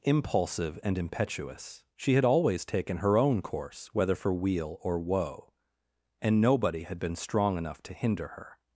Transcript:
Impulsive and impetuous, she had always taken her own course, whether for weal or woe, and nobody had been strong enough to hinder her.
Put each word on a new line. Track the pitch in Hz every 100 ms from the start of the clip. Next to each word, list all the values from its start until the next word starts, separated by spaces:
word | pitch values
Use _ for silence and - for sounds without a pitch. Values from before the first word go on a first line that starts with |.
Impulsive | - 147 - 98 87 - 82 78
and | 104 92
impetuous, | 85 - - - 69 - - - _
she | _ -
had | 131
always | 127 147 156 90
taken | - 98 - 87
her | 101 107
own | 143 110
course, | - 78 69 - -
whether | 104 95
for | 90 101
weal | 92 95 90 78 82
or | 92 87
woe, | 85 95 78 - - _ _ _ _ _ _ _
and | 110 107
nobody | 113 135 98 80
had | 85 90
been | 87
strong | 85 - 107 101 90
enough | 80 76
to | -
hinder | - 120 95 76
her. | - - - _